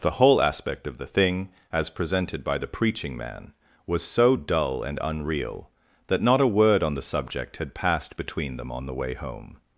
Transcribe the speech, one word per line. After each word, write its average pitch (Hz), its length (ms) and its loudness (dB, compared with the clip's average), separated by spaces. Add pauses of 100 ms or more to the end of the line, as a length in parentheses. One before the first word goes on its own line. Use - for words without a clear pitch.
The 85 100 2
whole 127 300 6
aspect 71 460 -2
of 67 100 -8
the 69 100 -8
thing, 92 420 2 (220)
as 82 180 0
presented 85 540 -2
by 71 140 -2
the 65 100 -4
preaching 104 480 -2
man, 57 380 -10 (340)
was 85 160 0
so 123 320 4
dull 73 500 0
and 71 200 -6
unreal, 73 680 -4 (380)
that - 140 2
not 127 200 4
a 139 60 4
word 104 360 4
on 76 120 0
the 67 80 -4
subject 65 540 -6
had 73 180 -6
passed 85 420 -2
between 71 400 -6
them 62 140 -10
on 64 160 -8
the 67 60 -8
way 65 220 -4
home. 58 440 -12 (180)